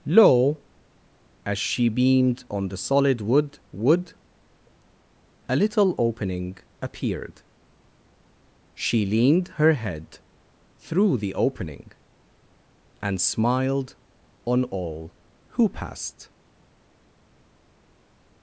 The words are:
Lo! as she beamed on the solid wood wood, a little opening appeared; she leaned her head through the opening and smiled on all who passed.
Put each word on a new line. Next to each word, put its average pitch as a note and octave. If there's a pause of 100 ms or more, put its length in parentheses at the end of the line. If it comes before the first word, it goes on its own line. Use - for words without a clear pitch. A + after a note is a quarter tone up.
Lo! D3 (840)
as G#2
she -
beamed B2+
on G2
the F#2+
solid C#3
wood C#3 (120)
wood, C#3+ (1300)
a B2+
little G3
opening F#2 (240)
appeared; - (1300)
she -
leaned B2+
her D#3
head F#2 (600)
through F#3
the G2
opening F#2+ (1080)
and G2
smiled C3 (480)
on B2
all E2 (360)
who A3+
passed. - (2000)